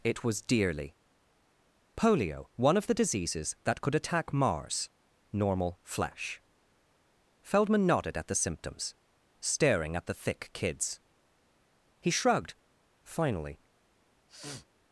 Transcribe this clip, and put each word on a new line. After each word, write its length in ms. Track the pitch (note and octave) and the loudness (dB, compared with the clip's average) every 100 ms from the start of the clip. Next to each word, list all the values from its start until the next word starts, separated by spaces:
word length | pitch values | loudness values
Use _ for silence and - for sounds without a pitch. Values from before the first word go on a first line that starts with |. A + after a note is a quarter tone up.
It 200 | A2+ A2+ | -2 -2
was 180 | B2 G#2+ | -2 -2
dearly 560 | - A#2+ F#2+ D2 D2 _ _ _ _ _ _ _ _ _ _ - | 0 2 2 -2 -8 _ _ _ _ _ _ _ _ _ _ 0
polio 500 | A3+ G3 F2 C#2 C#2 | 2 2 0 -6 -12
one 220 | - B2+ F#3+ | 2 4 4
of 100 | G3+ | 2
the 80 | |
diseases 600 | A#3 A3 G#2+ E2+ D#2+ D2+ - | 0 2 0 -2 -4 -6 -4
that 180 | - A#2 | -4 -2
could 120 | - | 0
attack 380 | D3+ - E3+ - | -2 0 -4 -2
Mars 580 | C#3+ B2+ D#2 B1+ - - _ _ _ _ | 0 2 0 -4 -8 -8 _ _ _ _
normal 480 | G#2 G2+ F#2 F2+ F2 | 0 2 2 -2 -4
flesh. 580 | - - E2 - - - _ _ _ _ _ _ _ _ _ _ | -8 -4 -4 -6 -12 -12 _ _ _ _ _ _ _ _ _ _
Feldman 440 | - G3+ G#3 G#3+ F#3 | 0 2 4 4 4
nodded 300 | B2 E2 D#2+ | 2 0 -6
at 120 | - | -4
the 60 | |
symptoms, 600 | G2 - D#2 - - - - _ _ _ _ | -2 -2 -4 -10 -10 -12 -12 _ _ _ _
staring 560 | - - D3 F#2+ D#2 E2+ | -6 2 4 4 0 -4
at 100 | - | -4
the 80 | |
thick 360 | G2 - - - | -4 -4 -4 -10
kids. 480 | - F#2+ C#2+ - - _ _ _ _ _ _ _ _ _ _ | -4 -4 -2 -6 -8 _ _ _ _ _ _ _ _ _ _
He 100 | F3 | -2
shrugged, 440 | - B3 F#3+ E2 - _ _ _ _ | 2 2 2 -2 -18 _ _ _ _
finally. 580 | - - D#3+ F#2 D2 C#2+ _ _ _ _ _ _ _ - D3 C3 - _ _ | -10 -2 0 0 -6 -10 _ _ _ _ _ _ _ -18 -14 -14 -18 _ _